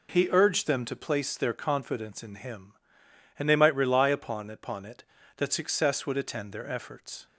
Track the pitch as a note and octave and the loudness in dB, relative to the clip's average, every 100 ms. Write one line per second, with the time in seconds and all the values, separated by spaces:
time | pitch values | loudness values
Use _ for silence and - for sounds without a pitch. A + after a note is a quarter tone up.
0 | - F3 F3+ F3+ G3+ - - C3 A#2 B2 | 2 2 4 6 4 2 0 -2 -2 -8
1 | - D3 C3 - B2+ A2+ - C#3+ - A#2+ | -2 -2 -2 -2 -2 -2 -2 -2 -2 -6
2 | G#2+ - A2 G2+ B2+ G#2+ G2 _ _ _ | -6 -10 -12 -12 -12 -12 -16 _ _ _
3 | _ _ _ - D3 D3+ D#3 C3+ C3 B2+ | _ _ _ -4 2 6 6 6 4 4
4 | C#3 C#3 - G#2+ G#2 G#2+ - G#2 F#2+ - | 4 2 -4 -6 -8 -12 -10 -10 -10 -16
5 | - _ _ _ C#3 - - - D3 C3+ | -20 _ _ _ -4 -4 -4 0 0 0
6 | - C3+ C3 A#2+ G#2 G#2 C3 B2+ - A#2+ | -4 -4 -4 -10 -10 -10 -8 -8 -8 -18
7 | - - - | -16 -18 -18